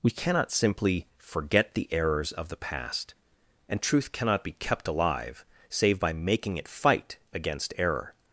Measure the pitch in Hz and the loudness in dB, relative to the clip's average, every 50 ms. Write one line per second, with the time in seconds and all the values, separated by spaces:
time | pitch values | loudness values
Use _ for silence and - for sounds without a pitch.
0 | - 117 - - - 175 180 165 - - - - - 107 101 - 107 98 92 85 | 2 0 0 0 -2 0 2 0 0 0 0 2 2 2 2 2 2 2 2 0
1 | - _ _ _ - - - 82 76 73 - 101 107 - - - - - - 82 | -4 _ _ _ -20 -6 -6 -6 -2 4 4 4 4 4 -2 -4 -2 0 0 0
2 | 80 80 76 76 76 - - 85 82 80 80 - - - - 69 60 58 - - | 2 2 2 0 -2 -4 -6 -8 -8 -8 -10 -10 -8 -8 -6 -6 -6 -6 -8 -8
3 | - - - _ _ _ _ _ _ _ _ _ _ - 101 104 - - 147 143 | -8 -10 -18 _ _ _ _ _ _ _ _ _ _ -6 -4 -4 0 2 2 2
4 | 135 - - - 120 113 101 95 - 87 - _ - - - - - - 78 80 | 2 0 -6 -2 0 0 0 0 -2 -8 -10 _ -2 -2 -2 -2 -2 -4 0 2
5 | 85 85 80 57 58 60 60 - - _ _ _ - _ - - 110 104 101 92 | 2 2 0 -2 -6 -10 -12 -16 -20 _ _ _ -18 _ -2 4 4 4 4 4
6 | - 82 80 80 82 92 110 113 - 107 92 78 - - - - - 143 123 - | 2 -2 0 -2 2 2 2 2 2 -2 -4 -4 -6 -8 -14 2 4 4 4 4
7 | - _ - _ _ _ - 87 80 80 76 71 - - - - 90 87 76 60 | -2 _ -18 _ _ _ -10 -4 -4 -4 -4 -4 -6 -8 -2 0 0 0 0 -2
8 | - - _ _ _ _ | -6 -10 _ _ _ _